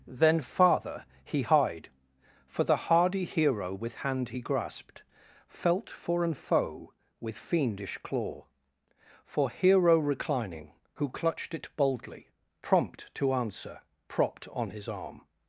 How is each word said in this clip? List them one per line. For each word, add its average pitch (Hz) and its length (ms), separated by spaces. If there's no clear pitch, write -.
Then 156 340
farther 143 640
he 143 200
hied; 117 460
for - 160
the 147 120
hardy 180 500
hero 113 480
with 107 220
hand 131 340
he 127 120
grasped, - 640
felt 175 420
for 175 340
an 170 100
foe 82 600
with 113 180
fiendish 110 640
claw, 92 480
for 139 260
hero 180 480
reclining, 127 760
who 143 140
clutched - 440
it 156 220
boldly, 135 540
prompt - 540
to 135 180
answer, 107 480
propped - 420
on 113 220
his 104 180
arm. 95 380